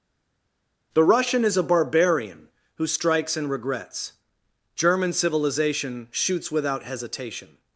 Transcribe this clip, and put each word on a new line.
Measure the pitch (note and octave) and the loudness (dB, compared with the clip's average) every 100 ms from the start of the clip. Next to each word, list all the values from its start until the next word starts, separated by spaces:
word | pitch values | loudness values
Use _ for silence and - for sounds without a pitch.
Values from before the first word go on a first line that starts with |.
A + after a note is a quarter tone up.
| _ _ _ _ _ _ _ _ _ | _ _ _ _ _ _ _ _ _
The | D#3 | 4
Russian | D#3+ A#3 B3 B3 A3 | 6 6 4 2 2
is | F#3 | 0
a | |
barbarian | D#3+ E3+ D3 D#3+ F3+ D#3 G#2+ E2 D#2 _ _ - | 2 2 4 4 4 2 -2 -12 -20 _ _ -6
who | D#3 | -4
strikes | - E3 D#3+ D#3 D#3+ | -2 0 0 -2 -6
and | D3 | -4
regrets; | C3+ B2+ B2 F#2 - - _ _ _ _ _ _ - | -4 -4 -6 -8 -12 -12 _ _ _ _ _ _ 0
German | E3+ F#3 F#3 | 2 2 0
civilization | - E3+ D3+ D3 C3 D3+ D3 C3+ B2 A2+ | 0 0 0 0 0 0 -2 -6 -10 -10
shoots | - - F3+ - | -6 -2 -2 -2
without | D3+ C#3+ C3+ | -2 -2 -4
hesitation. | B2+ B2+ A#2+ - B2 - F2+ C#2 _ | -6 -8 -8 -8 -8 -10 -16 _ _